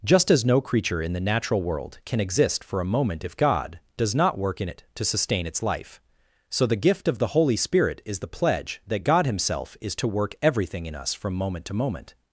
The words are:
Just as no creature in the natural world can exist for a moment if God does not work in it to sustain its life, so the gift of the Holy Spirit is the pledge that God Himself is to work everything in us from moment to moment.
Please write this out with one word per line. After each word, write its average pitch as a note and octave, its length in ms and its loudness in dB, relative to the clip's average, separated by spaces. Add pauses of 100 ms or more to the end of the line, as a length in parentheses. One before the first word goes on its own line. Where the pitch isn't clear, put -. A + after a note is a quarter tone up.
Just F3+ 280 6
as C3+ 120 6
no B2 180 4
creature F#2 400 0
in E2 120 -2
the F2+ 60 -2
natural G#2 420 0
world D#2 440 -4
can A#2 140 -2
exist G#2 440 2
for G2 180 -4
a F2 40 -2
moment G2+ 380 -2
if - 140 -8
God E2+ 420 0 (180)
does G#2+ 180 0
not E3 220 2
work F#2+ 220 -2
in G2 80 -2
it - 200 -8 (100)
to A2+ 100 -4
sustain G2 400 -2
its E2+ 180 -6
life, F2+ 380 -4 (480)
so - 180 2
the A2+ 100 2
gift E3+ 320 2
of A#2 100 -2
the A2 100 0
Holy D3 280 4
Spirit B2+ 480 0
is G#2 160 -8
the - 80 -8
pledge - 580 -2
that G2+ 160 -2
God D#3 240 2
Himself F2+ 540 -4
is G#2 160 -6
to B2+ 100 -2
work G#2 340 -2
everything G2 460 0
in D#2 80 -8
us C2+ 200 -6
from F#2+ 200 -4
moment F#2 300 -2
to - 80 -8
moment. G#2+ 420 -2 (180)